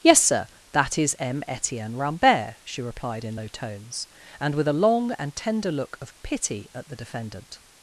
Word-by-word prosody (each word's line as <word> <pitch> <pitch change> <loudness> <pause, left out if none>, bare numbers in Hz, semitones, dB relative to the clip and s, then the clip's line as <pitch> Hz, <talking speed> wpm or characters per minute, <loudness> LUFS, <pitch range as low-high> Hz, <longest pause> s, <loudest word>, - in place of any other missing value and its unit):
"Yes, 335 -2 +12
sir, - - +5 0.2
that - - +3
is 150 -3 +3
M. 135 +2 -3
Etienne 110 -1 -3
Rambert," 160 - +4
she 135 - -7
replied 120 -1 -7
in 110 0 -7
low 110 -1 -8
tones, 110 +2 -8 0.3
and 145 +1 -1
with 155 0 +1
a 150 - +4
long 230 +8 +4
and 145 0 -6
tender 220 -3 -1
look 135 -4 -5
of 140 - -13
pity 115 - -3
at 125 0 -12
the - - -11
defendant. 115 -1 -11
135 Hz, 185 wpm, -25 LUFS, 115-160 Hz, 0.3 s, Yes